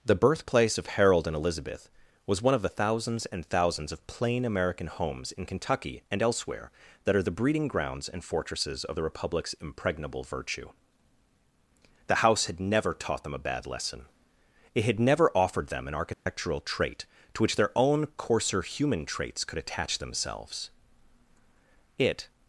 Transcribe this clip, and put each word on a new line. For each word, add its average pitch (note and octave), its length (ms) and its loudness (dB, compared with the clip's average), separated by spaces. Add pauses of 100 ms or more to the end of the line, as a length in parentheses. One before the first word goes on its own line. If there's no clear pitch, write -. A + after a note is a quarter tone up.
The G#2+ 120 4
birthplace A#2 640 4
of F2 80 -8
Harold F#2 400 6
and D#2+ 80 -2
Elizabeth D2+ 520 -2 (380)
was G2+ 160 0
one C3 140 4
of A2 80 -2
the F#2 100 -2
thousands A2+ 560 -2
and F2 180 -6
thousands F2 460 0
of - 160 -12
plain B2 380 -2
American F2+ 420 0
homes C#2 460 -4
in F#2 120 -8
Kentucky - 640 -4
and G2+ 140 0
elsewhere F2+ 480 -4 (320)
that G2 140 4
are F#2+ 60 4
the G2 80 2
breeding D3 360 0
grounds C#2 400 -2
and F2+ 160 -8
fortresses - 640 -4
of - 100 -6
the D#2+ 100 -2
Republic's D#2+ 520 -4
impregnable D2+ 680 -6
virtue. - 460 -8 (1400)
The F#2+ 80 4
house A2 280 4
had E2 160 -6
never G2 320 2
taught - 320 -4
them D2 100 -8
a C#2+ 60 -6
bad B1+ 260 -4
lesson; B1 420 -8 (680)
it A#2+ 100 2
had G#2 160 2
never D3 340 6
offered F#2 360 2
them C2 180 -6
an D2 80 -6
architectural D#2+ 640 -4
trait - 460 -4 (280)
to - 100 2
which G#2+ 120 2
their G#2 220 4
own D3 300 4
coarser - 560 0
human B2 420 -2
traits - 400 -6
could - 140 -6
attach - 400 -4
themselves. A1+ 720 -8 (1300)
It A#2 300 0 (220)